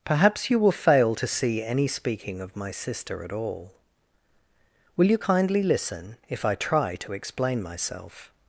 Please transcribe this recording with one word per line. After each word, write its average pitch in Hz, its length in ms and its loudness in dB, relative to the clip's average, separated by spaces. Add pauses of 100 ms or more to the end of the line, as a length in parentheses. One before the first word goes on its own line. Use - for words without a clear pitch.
"Perhaps 175 460 2
you 240 80 4
will 208 140 6
fail 131 420 6
to 113 160 -4
see 113 340 -2
any 127 240 0
speaking 104 540 -6
of 95 160 -10
my 98 160 -6
sister 92 500 -8
at 87 120 -8
all? 98 400 -6 (1200)
Will 185 140 4
you 220 100 4
kindly 190 460 2
listen, 104 540 -2 (120)
if 120 160 -6
I 104 100 2
try 104 420 -2
to - 160 -10
explain 127 500 -4
myself?" 87 680 -10 (160)